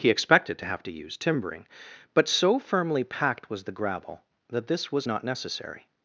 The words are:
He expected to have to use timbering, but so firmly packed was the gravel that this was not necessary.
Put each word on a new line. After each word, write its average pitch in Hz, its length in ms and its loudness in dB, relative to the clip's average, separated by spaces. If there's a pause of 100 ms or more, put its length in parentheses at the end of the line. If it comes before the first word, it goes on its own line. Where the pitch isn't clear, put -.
He 120 80 6
expected - 480 4
to - 80 -10
have 92 200 -6
to 92 80 -8
use 78 260 -12
timbering, 95 500 -2 (460)
but - 120 6
so 202 320 4
firmly 165 460 0
packed - 460 -2
was 98 140 -6
the 101 80 -8
gravel 92 500 -6 (260)
that 117 200 -4
this 170 240 -2
was 143 160 0
not 110 180 0
necessary. - 640 -8 (160)